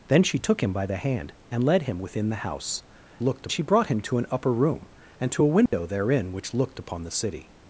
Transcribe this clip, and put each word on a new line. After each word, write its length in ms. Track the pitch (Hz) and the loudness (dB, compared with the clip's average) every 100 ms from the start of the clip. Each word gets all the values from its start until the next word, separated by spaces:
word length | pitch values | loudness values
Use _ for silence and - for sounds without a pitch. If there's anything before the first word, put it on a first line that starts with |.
| - | 6
Then 160 | 147 | 4
she 160 | 185 127 | 6 2
took 240 | - 220 | 0 0
him 100 | 104 | 0
by 120 | 98 | -2
the 120 | 98 95 | -2 -2
hand 360 | 139 120 71 - - | -2 -4 -6 -14 -8
and 140 | 120 | 0
led 200 | 127 185 | 2 2
him 160 | 127 90 | 0 -4
within 300 | 92 - 107 | -4 -2 -2
the 140 | 107 | -2
house, 400 | 95 73 - - - - - - | -6 -6 -8 -8 -10 -20 -20 -4
looked 260 | 123 127 - | -2 -2 -6
she 100 | - | -4
brought 260 | 151 214 220 | 4 4 4
him 140 | 107 | -2
to 160 | - 123 | 0 -2
an 80 | 120 | 0
upper 220 | 127 131 | 0 0
room 360 | 117 147 - - - - - | 2 2 0 -8 -20 -20 -6
and 120 | 127 | -4
to 120 | - | 2
a 120 | 147 | 4
window 320 | 170 240 87 85 | 4 4 2 -2
therein 460 | 101 104 139 92 | -2 2 0 0
which 220 | 92 - | -6 -6
looked 260 | 117 123 - | -2 -2 -4
upon 240 | - 85 | -10 -10
the 80 | 82 | -6
city. 400 | - 110 76 - - | -4 -4 -6 -14 -20